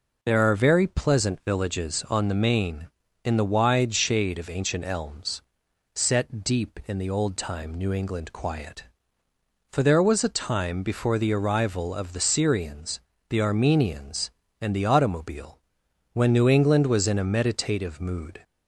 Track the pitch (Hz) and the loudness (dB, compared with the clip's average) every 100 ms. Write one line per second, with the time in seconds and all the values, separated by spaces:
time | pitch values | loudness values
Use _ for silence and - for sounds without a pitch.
0 | _ _ - 113 110 101 131 170 190 - | _ _ 0 2 4 4 4 4 2 0
1 | - 139 104 92 - 98 92 92 82 - | 2 2 0 -4 -2 -2 -2 -4 -4 -6
2 | - 110 101 98 113 117 92 78 82 _ | -2 -2 0 0 2 0 -2 -6 -14 _
3 | _ _ 123 113 101 107 120 127 123 107 | _ _ -2 0 2 2 4 2 2 0
4 | - 113 98 85 80 87 95 90 90 90 | 0 0 0 -4 -8 -6 -4 -6 -4 -6
5 | 78 73 - - _ _ _ _ _ - | -6 -10 -10 -10 _ _ _ _ _ -4
6 | - 123 123 110 - 123 104 - - 98 | 0 0 -2 -8 -2 -2 -2 -8 -6 -4
7 | 95 98 104 95 - 87 80 85 95 95 | -2 0 -2 -4 -8 -8 -8 -4 -2 -2
8 | 95 90 80 - 87 78 73 - - _ | -4 -6 -10 -8 -6 -6 -10 -16 -20 _
9 | _ _ _ _ _ _ _ - 131 156 | _ _ _ _ _ _ _ 0 4 4
10 | 196 220 233 - - 110 90 90 95 101 | 4 2 0 -4 -2 -2 -2 -2 -4 -2
11 | 117 113 110 104 104 107 113 90 85 98 | -2 0 0 0 0 0 0 -2 -6 -6
12 | 92 87 - - 156 113 80 73 82 - | -8 -4 0 2 2 2 -2 -10 -12 -12
13 | _ _ _ 113 107 104 135 160 107 71 | _ _ _ 0 2 2 4 4 2 -2
14 | 69 - - _ _ _ 110 98 101 143 | -10 -8 -8 _ _ _ -4 -2 4 4
15 | 127 85 78 71 - - _ _ _ _ | 4 -2 -8 -12 -14 -20 _ _ _ _
16 | _ 117 120 120 123 139 143 151 139 110 | _ 0 4 4 6 6 6 4 4 2
17 | 101 101 95 107 120 110 - 104 92 78 | 2 0 0 0 0 -2 -4 -4 -4 -6
18 | 90 90 82 - _ _ | -6 -6 -8 -16 _ _